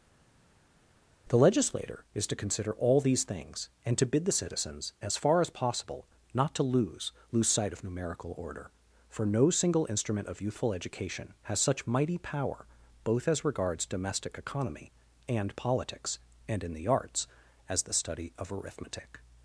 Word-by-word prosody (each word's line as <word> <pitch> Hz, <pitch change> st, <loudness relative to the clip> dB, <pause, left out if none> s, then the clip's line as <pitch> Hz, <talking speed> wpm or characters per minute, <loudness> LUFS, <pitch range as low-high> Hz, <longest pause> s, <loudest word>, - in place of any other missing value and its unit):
The -, -, +6 dB
legislator -, -, +5 dB
is -, -, 0 dB
to -, -, -3 dB
consider 105 Hz, +1 st, -1 dB
all 130 Hz, +4 st, +6 dB
these 130 Hz, -1 st, +4 dB
things 105 Hz, -, -7 dB, 0.2 s
and 120 Hz, 0 st, +1 dB
to 135 Hz, -, +6 dB
bid 150 Hz, +6 st, +1 dB
the 195 Hz, -, +4 dB
citizens, 75 Hz, -1 st, -4 dB
as 100 Hz, -1 st, 0 dB
far 160 Hz, +4 st, +5 dB
as 165 Hz, -, +1 dB
possible, 125 Hz, -1 st, -3 dB, 0.3 s
not 135 Hz, +5 st, +2 dB
to 155 Hz, -, +3 dB
lose 125 Hz, -, 0 dB, 0.2 s
lose 115 Hz, -1 st, +4 dB
sight 105 Hz, -4 st, +4 dB
of -, -, -14 dB
numerical 90 Hz, -3 st, -8 dB
order; -, -, -10 dB, 0.4 s
for 110 Hz, -, -3 dB
no 115 Hz, +9 st, +6 dB
single 175 Hz, -3 st, +4 dB
instrument 105 Hz, -1 st, -1 dB
of 90 Hz, -, -8 dB
youthful 105 Hz, +4 st, -2 dB
education 90 Hz, -3 st, -7 dB
has -, -, -1 dB
such -, -, +3 dB
mighty 150 Hz, +9 st, +1 dB
power, 140 Hz, -, -5 dB, 0.4 s
both 120 Hz, +6 st, +1 dB
as 160 Hz, -1 st, +3 dB
regards 95 Hz, -, 0 dB
domestic 95 Hz, -1 st, -4 dB
economy -, -, -6 dB, 0.4 s
and 100 Hz, -4 st, -2 dB
politics, 120 Hz, -, -2 dB, 0.3 s
and 100 Hz, -4 st, -2 dB
in 85 Hz, -1 st, -6 dB
the 80 Hz, -, -10 dB
arts, -, -, +2 dB, 0.4 s
as -, -, +3 dB
the -, -, -9 dB
study 85 Hz, 0 st, 0 dB
of 100 Hz, -1 st, -9 dB
arithmetic. 100 Hz, -9 st, -10 dB
115 Hz, 160 wpm, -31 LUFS, 95-135 Hz, 0.4 s, The